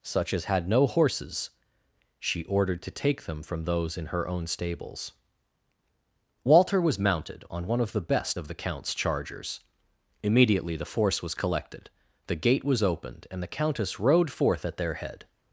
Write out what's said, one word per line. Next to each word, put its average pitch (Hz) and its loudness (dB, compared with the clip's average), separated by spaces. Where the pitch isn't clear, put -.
Such - 0
as 87 0
had 90 2
no 123 4
horses - 0
she - -4
ordered 92 0
to - -10
take 143 -2
them 78 -6
from 82 -4
those 85 0
in 80 -6
her 87 -2
own 87 -2
stables. - -6
Walter 175 6
was 151 2
mounted 95 0
on 85 -4
one 117 0
of 113 -2
the 104 2
best - -2
of 76 -6
the 82 -8
count's 78 -6
chargers. - -4
Immediately 107 4
the 78 -4
force - 0
was 82 -6
collected, - -2
the 90 -2
gate 117 2
was 127 2
opened 78 -2
and 92 -6
the 87 -8
countess 135 -4
rode 151 4
forth 104 0
at 85 -4
their 82 -2
head. - -10